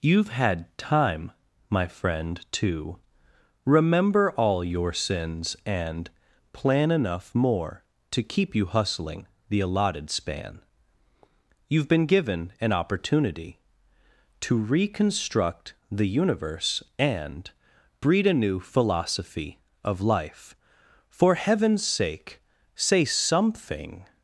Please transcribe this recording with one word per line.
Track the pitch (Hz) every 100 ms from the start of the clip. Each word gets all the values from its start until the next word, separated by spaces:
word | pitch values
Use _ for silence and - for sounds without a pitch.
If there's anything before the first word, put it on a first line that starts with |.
You've | 147 196 208
had | 123 120 87 82 -
time, | - 151 131 80 87 _ _ _ _
my | 98
friend, | 87 - 92 80 82 85 -
to | - 104 80 78 92 _ _ _ _ _ _
remember | - 156 160 170 202 202 196
all | - 110 92
your | 87 87 87
sins | - - 92 82 82 80 -
and | - 95 82 80 85 _ _ _ _
plan | - 139 139 151
enough | 165 101 87 -
more | 117 127 104 78 - _ _ _
to | -
keep | 110 - 196
you | 110
hustling | 92 113 101 - 80 - - _ _
the | 104
allotted | 92 95 101 78 76
span; | - - - 50 - _ _ _ _ _ _ _ _ _ _ _
you've | 156 143
been | 165 156
given | 190 131 87 87 -
an | 113
opportunity | 92 85 98 - 151 123 80 85 - _ _ _ _ _ _ _ _
to | - 120
reconstruct | 107 151 202 208 208 196 - 113 87 - - - _
the | 101 104
universe | 113 185 90 78 80 - - - -
and | 143 95 73 73 - _ _ _ _ _
breed | 139 190 196
a |
new | 156 104 95
philosophy | - 131 113 85 - - 92 - 78 - _ _
of | - 92
life. | 104 101 76 - - - _ _ _ _ _
For | - 180
Heaven's | 170 - 214 220 208 -
sake, | - 90 78 - - _ _ _
say | - - 190
something!" | 143 - - 165 220 220 - 76 76 90 95 _